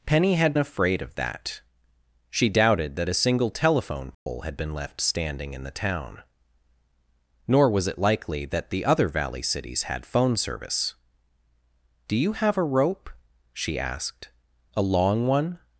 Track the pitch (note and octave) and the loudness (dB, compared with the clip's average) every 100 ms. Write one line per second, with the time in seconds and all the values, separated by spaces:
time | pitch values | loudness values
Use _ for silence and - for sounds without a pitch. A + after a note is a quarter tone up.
0 | - D#3 F#3 F3 E3 D3 C#3 - F2+ F#2 | 2 4 4 4 2 2 -2 2 2 2
1 | - - A#1+ - - - _ _ _ _ | -4 -4 -4 -4 -10 -12 _ _ _ _
2 | _ _ _ - A#2 G2+ A2+ F#2 D2+ D2 | _ _ _ 0 2 6 6 4 0 -2
3 | E2+ F#2 B2+ B2 A#2 - D#3+ D3 - C#2 | -2 0 2 2 0 2 2 2 0 -8
4 | C2 - - B1 D#2+ C#2+ D#2 D2+ C#2 - | -8 -10 -8 -6 -8 -6 -6 -6 -8 -4
5 | - - D#2+ C#2 C#2+ C2 C2+ - G2+ F2 | -4 -2 -4 -6 -8 -8 -10 -6 -4 -4
6 | B1 - - _ _ _ _ _ _ _ | -6 -16 -20 _ _ _ _ _ _ _
7 | _ _ _ _ - C3 C3+ G2+ F2+ - | _ _ _ _ 2 4 6 4 0 0
8 | G2+ A2 - D2 C#2+ E2+ - F#2+ G2 D#3 | 2 2 -2 -6 -2 -4 -4 -2 2 2
9 | F#2 D#2 C#2 B1+ - - A#1+ B1+ - C2 | 2 0 -4 -4 -4 -4 -4 -6 -4 -8
10 | - A#2+ B2+ A#2 - A#1+ - - - - | -2 0 2 0 -2 -6 -6 -4 -4 -8
11 | _ _ _ _ _ _ _ _ _ _ | _ _ _ _ _ _ _ _ _ _
12 | - A2 F3 G#3+ G#3+ G#3 D#3+ C3 D3+ F#3+ | -4 0 0 0 0 0 2 2 2 0
13 | - - _ _ _ - - C#2 C2 B1+ | -12 -20 _ _ _ -8 -4 -4 -4 -6
14 | - _ - _ _ _ _ - G2 F2+ | -8 _ -20 _ _ _ _ -2 2 4
15 | F#2+ A2 B2 C#3 D#3+ F3 _ | 4 2 2 2 0 -8 _